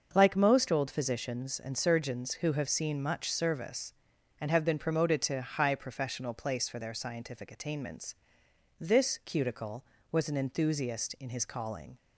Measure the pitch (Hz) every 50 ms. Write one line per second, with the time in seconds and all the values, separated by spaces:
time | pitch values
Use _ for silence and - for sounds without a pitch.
0 | _ _ - 190 196 190 196 196 196 208 247 262 - - 170 147 143 131 - -
1 | 131 131 123 117 - - 120 120 131 135 - - - 139 135 - - 175 165 165
2 | 151 139 123 123 123 123 - - - 165 143 147 143 - - - 160 151 147 143
3 | 139 147 165 - - - - - 165 165 160 131 - - - - - - _ _
4 | _ _ _ _ _ _ _ _ - 143 160 165 156 165 156 147 - 160 160 160
5 | 165 165 160 147 - - 143 131 127 - - - 151 143 139 139 - 131 - -
6 | 139 123 - - 131 123 113 - - 143 131 120 - - - 120 113 113 110 -
7 | - 120 117 117 117 - 123 - 101 - - _ - 151 151 147 131 87 80 -
8 | - - - _ _ _ _ _ _ _ _ _ _ _ _ _ 160 165 214 254
9 | 262 - - - _ - - 160 131 123 110 - 113 104 107 131 _ _ _ _
10 | _ _ - 160 - - 147 139 135 131 _ - 160 156 156 147 135 120 117 113
11 | - - - _ 135 123 123 123 - - - 123 113 110 107 82 69 64 127 -
12 | _ _ _